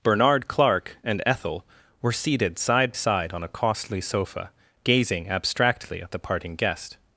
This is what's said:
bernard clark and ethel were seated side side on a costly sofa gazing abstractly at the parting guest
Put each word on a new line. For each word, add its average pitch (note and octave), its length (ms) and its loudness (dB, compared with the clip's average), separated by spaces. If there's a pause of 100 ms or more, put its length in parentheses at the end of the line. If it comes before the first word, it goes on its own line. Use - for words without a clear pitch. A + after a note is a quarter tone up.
bernard B2+ 440 4
clark A#2+ 560 2
and G#2 240 -2
ethel F2 360 -2 (380)
were A#2+ 100 0
seated A2 460 0
side B2 360 2
side F2+ 400 -2
on F2 100 -6
a E2+ 60 -8
costly G#2+ 520 -4
sofa F2+ 500 -4 (340)
gazing A2+ 440 2
abstractly F#2+ 720 0
at F2 120 -12
the F2+ 60 -6
parting F2 360 -6
guest - 420 -4 (200)